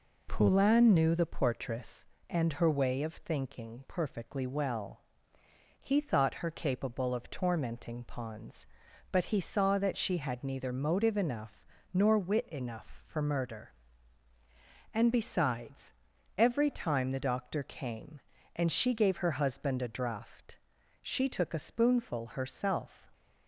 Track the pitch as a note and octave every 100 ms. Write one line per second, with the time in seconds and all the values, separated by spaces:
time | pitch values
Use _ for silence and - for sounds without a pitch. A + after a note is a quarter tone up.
0 | _ _ - - G#3 F#3 G#3 A#3 A#3+ F3
1 | D#3+ E3 E3+ - B2+ A#2 - A#2 - -
2 | - - - E3+ E3 D3 E3+ C#3 C3 C3
3 | D#3 - - D3+ C3 - A2+ A#2+ - -
4 | D#3 - A#2 C3+ B2+ C#3+ C#3 A#2 G#2+ A2+
5 | _ _ _ _ _ _ _ _ - C#4+
6 | - D3+ C3+ - E3 - D3+ B2+ C3 A#2+
7 | B2+ B2 - - F3+ F3 B2+ A#2 - A#2+
8 | A#2+ - A2+ G#2+ A#2 - - - - -
9 | - F#3 - G#3 - G#3+ G3 G3 G3 -
10 | - F3+ C#3 B2 C3+ C3+ B2+ B2+ D3 F#3
11 | A3+ G#3 E3+ A2 G#2+ - - - _ F3
12 | G#3 G#3+ F3+ G#3+ - D3 B2 A2+ - -
13 | - D#3 D3 C#3+ B2+ G#2+ - - - _
14 | - _ _ _ _ - - - - A3
15 | A#3 A#3 - - C#3+ A#2 A#2+ - - _
16 | _ _ _ - A#3+ A#3+ D4 - - C#3
17 | B2+ C3+ C3+ B2+ - D3+ C3+ - B2+ A2+
18 | A2+ C#3+ _ _ _ - E3+ - B3+ A3+
19 | G3+ F#3 F3 C3+ C#3+ - C#3+ C3 A#2+ A#2+
20 | B2 A2 A#2+ - - - _ _ _ _
21 | - - C4 - E3+ D#3 - - A#3 B3
22 | - A#2+ A#2 - C3 - G3+ D3+ A2+ -
23 | - _ _ _